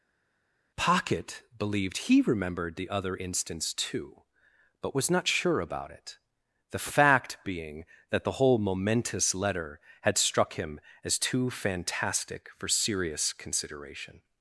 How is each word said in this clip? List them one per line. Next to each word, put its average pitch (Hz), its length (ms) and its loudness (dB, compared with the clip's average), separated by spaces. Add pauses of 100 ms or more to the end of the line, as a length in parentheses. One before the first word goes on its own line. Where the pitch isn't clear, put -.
(760)
Pocket - 680 0 (140)
believed 101 400 -2
he 262 220 6
remembered 90 560 0
the 92 140 -6
other 95 260 -2
instance 90 600 -4
too, - 480 -6 (580)
but - 140 -6
was 135 160 0
not 180 180 2
sure 160 320 2
about 73 320 -6
it, - 260 -18 (520)
the 98 80 -6
fact 143 680 4
being 80 400 -6 (260)
that 101 140 0
the 101 80 2
whole 127 260 6
momentous 101 760 0
letter 90 460 -2 (220)
had 104 140 4
struck - 380 2
him 82 260 -6 (240)
as - 140 0
too 127 320 0
fantastic - 1040 -4
for - 120 -8
serious 90 640 0
consideration. 78 920 -8 (180)